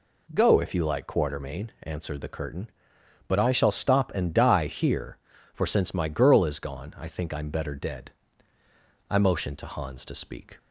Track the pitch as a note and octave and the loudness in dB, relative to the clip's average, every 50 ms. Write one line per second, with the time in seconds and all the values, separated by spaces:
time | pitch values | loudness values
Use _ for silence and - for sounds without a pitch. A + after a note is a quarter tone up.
0 | _ _ _ _ _ _ D3 D#3+ A3+ A#3+ C3+ D2 D2 - - F2+ D#2+ D2+ D2 C#2+ | _ _ _ _ _ _ 0 4 6 6 6 4 2 0 -2 -2 0 0 -2 -4
1 | - - - E2+ D2+ C#2+ C#2 C#2+ C#2 C2+ D2 F2 A2+ A#2 _ _ - - D2+ D2+ | -6 -4 -2 -2 0 0 -2 -6 -8 -8 -6 -8 -8 -8 _ _ -10 -8 -8 -6
2 | - - D2 C#2+ - - - - D2+ B1+ B1 E2+ G#2 - _ _ _ _ _ _ | -6 -8 -8 -8 -8 -10 -8 -8 -8 -6 -6 -8 -10 -10 _ _ _ _ _ _
3 | _ _ _ _ _ _ F#2+ F#2+ A2 B2 B2+ - C3+ G#2+ - - - - C3 C#3 | _ _ _ _ _ _ 0 2 2 2 2 2 2 2 2 2 2 4 4 2
4 | C3 - - G2+ F2+ F2 E2 A#2 A#2+ B2+ G#2 F2 D#2 C#2+ - - - D3 G2 C#2 | 2 0 -2 -2 -2 2 2 4 4 6 4 4 2 -2 -4 -2 0 0 0 0
5 | A1+ B1 - _ _ _ _ _ _ _ _ - F#2 - - G#2 F#2 - - F2+ | -4 -8 -14 _ _ _ _ _ _ _ _ -2 0 2 2 2 2 2 0 -2
6 | D#2+ D#2+ D#2 - B2 C#3+ C#3 A2 F2 D2+ C#2 - - D2 C#2 C2 C2+ D2 - - | -2 -2 2 4 6 6 8 6 6 2 -2 -4 -6 -8 -10 -10 -12 -12 -12 -10
7 | D2 D#2+ - - F2+ D#2+ D2+ D2+ D2+ D2+ D2+ D#2+ D2+ D2 C#2+ C#2 - D#2 C#2+ B1+ | -12 -8 -6 -6 -6 -4 -4 -6 -6 -4 -4 -4 -4 -4 -6 -6 -6 -6 -6 -8
8 | C2 - _ _ _ _ _ _ _ _ _ _ _ _ _ _ _ _ _ _ | -14 -18 _ _ _ _ _ _ _ _ _ _ _ _ _ _ _ _ _ _
9 | _ _ G2+ G2+ G2+ F#2+ F2 - - - - - - - - D#2 C#2+ C#2 C#2 B1 | _ _ 2 4 4 4 2 2 -2 -6 -8 -8 -10 -10 -8 -8 -8 -8 -8 -12
10 | - - C#2 - - _ - - - - - - _ _ | -10 -6 -6 -6 -6 _ -10 -12 -12 -18 -20 -20 _ _